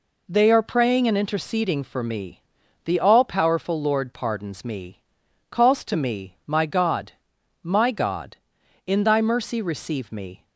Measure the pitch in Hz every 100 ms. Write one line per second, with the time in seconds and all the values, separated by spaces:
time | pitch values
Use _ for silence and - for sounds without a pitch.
0 | _ _ - 185 214 226 220 240 240 254
1 | 240 202 208 196 - 220 202 143 135 131
2 | 117 113 95 - _ _ _ _ - 175
3 | 180 226 254 190 165 165 - 160 147 139
4 | 131 - 120 104 101 98 120 104 90 -
5 | _ _ _ _ _ - 240 277 - 180
6 | 131 104 95 _ - 156 160 180 175 120
7 | - _ _ _ _ _ 165 202 240 208
8 | 110 90 67 - _ _ _ _ - 202
9 | 208 220 220 240 - 233 185 151 - 147
10 | 123 107 95 92 _